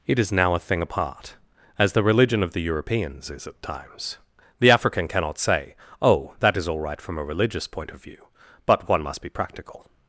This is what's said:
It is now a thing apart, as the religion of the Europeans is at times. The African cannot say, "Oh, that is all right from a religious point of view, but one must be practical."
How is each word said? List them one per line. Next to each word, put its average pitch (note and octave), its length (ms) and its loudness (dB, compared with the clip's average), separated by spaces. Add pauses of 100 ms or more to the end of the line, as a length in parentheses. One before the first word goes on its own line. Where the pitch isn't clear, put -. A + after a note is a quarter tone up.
It C3+ 100 2
is G#2+ 140 0
now F2+ 240 4
a F2 40 -2
thing F2 220 -2
apart, - 540 -6 (420)
as G2+ 160 2
the A2 100 2
religion A2+ 380 4
of F2 120 -2
the F2 80 -4
Europeans D#2 680 -4
is C#2+ 160 -14
at - 160 -16
times. - 560 -12 (420)
The B2 120 8
African G2 360 2
cannot D#2+ 300 -4
say, D2+ 380 -2 (260)
"Oh, F#2+ 380 2
that G#2 160 4
is F2 140 -4
all D#2 100 -4
right D2+ 220 -8
from E2 160 -10
a D2+ 60 -6
religious F#2+ 440 -2
point D#2 220 -10
of - 120 -20
view, - 260 -20 (380)
but - 220 4
one E2 140 2
must C#2+ 180 -8
be - 100 -12
practical." - 600 -12 (180)